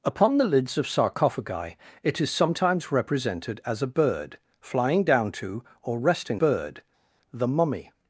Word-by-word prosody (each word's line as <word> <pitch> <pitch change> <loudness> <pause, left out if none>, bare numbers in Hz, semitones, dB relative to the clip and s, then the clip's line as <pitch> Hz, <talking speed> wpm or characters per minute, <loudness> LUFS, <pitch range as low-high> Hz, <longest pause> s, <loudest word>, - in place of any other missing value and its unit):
Upon 280 - +4
the 275 - +5
lids 130 - +1
of - - 0
sarcophagi 85 0 -1 0.3
it - - 0
is - - +1
sometimes 175 0 +1
represented 120 - -2
as 115 -3 -4
a 130 -2 -2
bird, 155 +2 0 0.2
flying 135 +10 +1
down 120 - +4
to, 100 +4 -8 0.2
or 120 -1 -4
resting 175 +6 0
bird, 160 -2 0 0.5
the 125 0 -2
mummy. 145 -1 0
130 Hz, 150 wpm, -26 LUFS, 120-165 Hz, 0.5 s, the